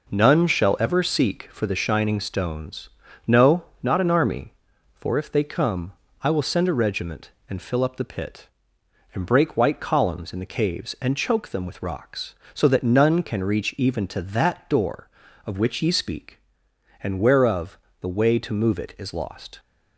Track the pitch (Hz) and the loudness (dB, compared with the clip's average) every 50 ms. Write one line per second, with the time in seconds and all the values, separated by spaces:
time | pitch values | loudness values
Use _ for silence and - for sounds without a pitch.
0 | _ _ 104 98 107 127 147 165 170 170 - - 107 98 - - 95 82 175 180 | _ _ 0 4 6 6 6 6 4 2 2 2 2 2 2 2 0 0 0 -2
1 | 170 - - - 139 101 - - - - - - 110 95 95 - - - 110 107 | -2 -2 0 0 0 0 0 -6 -16 -20 -6 -6 -4 -2 -2 -2 -2 0 0 0
2 | 107 107 107 104 - - - 98 90 85 78 78 78 82 - - - - _ _ | 2 0 0 -2 -4 -4 -2 -2 -2 -2 -4 -6 -10 -12 -14 -16 -16 -18 _ _
3 | _ - - - _ - 120 120 123 139 165 175 - _ _ _ - 123 143 180 | _ -20 -20 -8 _ 4 6 8 8 8 6 4 -2 _ _ _ -2 -2 0 0
4 | 185 170 170 170 151 104 65 67 - - _ _ _ _ _ _ _ _ _ _ | 2 2 2 2 2 0 -2 -4 -10 -14 _ _ _ _ _ _ _ _ _ _
5 | - 101 92 147 151 - - 147 151 151 - - 156 117 95 90 85 95 - _ | -4 -2 -2 -2 -4 -2 -2 -2 -2 -2 -2 -2 0 0 0 -2 -6 -8 -12 _
6 | _ _ _ _ - 143 160 156 135 - - 175 180 185 165 120 113 104 98 - | _ _ _ _ -2 0 0 0 -2 0 0 0 0 2 2 2 2 0 0 -2
7 | 87 85 80 - - - _ _ _ - 98 95 - - - 123 127 123 - - | -6 -6 -8 -10 -14 -20 _ _ _ -8 -8 -8 -6 -4 -2 0 0 -2 -2 -6
8 | 127 _ - - 76 - - - - _ _ _ _ _ _ _ _ _ _ _ | -8 _ -6 -8 -8 -8 -10 -18 -20 _ _ _ _ _ _ _ _ _ _ _
9 | _ _ - 98 90 - 117 135 160 160 - 113 117 139 151 - - - 160 147 | _ _ -6 -6 0 2 4 4 4 2 2 2 2 2 0 -4 -4 0 0 2
10 | 117 90 82 76 82 - - 92 90 - - - 113 95 82 82 - - - _ | 2 0 -2 -6 -10 -10 -8 -10 -10 -6 -2 -2 -2 0 -2 -6 -10 -12 -12 _
11 | - 127 135 - - - 233 220 - - - 95 92 90 - - - 87 78 64 | -4 -2 -2 -2 -2 -2 -2 -2 -2 -6 -6 -6 -6 -6 -8 -8 -8 -8 -8 -8
12 | - _ - - - - _ _ _ - - - - 135 127 123 - 117 120 135 | -12 _ -12 -12 -12 -12 _ _ _ -20 -2 0 2 2 4 2 2 4 4 6
13 | 147 156 160 175 170 - - 98 92 98 104 107 104 - - - 127 127 127 117 | 6 4 4 0 -2 -2 -4 -4 -2 0 -2 -2 -2 -4 -4 0 0 0 0 -2
14 | 98 92 - - 87 95 98 113 139 175 - - _ _ 151 123 98 82 - - | -6 -4 -4 -8 -6 -4 -2 0 0 0 -2 -4 _ _ 0 0 0 0 -4 -8
15 | - _ _ _ - - _ _ _ 113 98 95 107 123 - - 160 165 175 - | -16 _ _ _ -20 -20 _ _ _ -8 -2 -2 -2 -2 -2 -2 -2 0 0 -2
16 | - - 82 - _ - - _ _ _ _ _ _ _ _ _ _ _ _ _ | -4 -4 -8 -8 _ -16 -20 _ _ _ _ _ _ _ _ _ _ _ _ _
17 | - 101 98 92 101 123 139 135 127 117 98 90 85 104 - _ _ _ _ _ | -6 -4 -2 2 4 4 6 6 4 4 2 -2 -4 -8 -14 _ _ _ _ _
18 | - 92 90 101 110 117 117 120 120 - 107 104 110 117 101 - - - - - | -8 -6 -2 2 2 2 2 2 -2 -4 -2 0 2 0 0 0 -6 -10 -12 -14
19 | 95 - - 85 73 - - - - - - - _ _ _ _ _ _ _ | -12 -8 -6 -6 -8 -8 -10 -16 -18 -20 -20 -20 _ _ _ _ _ _ _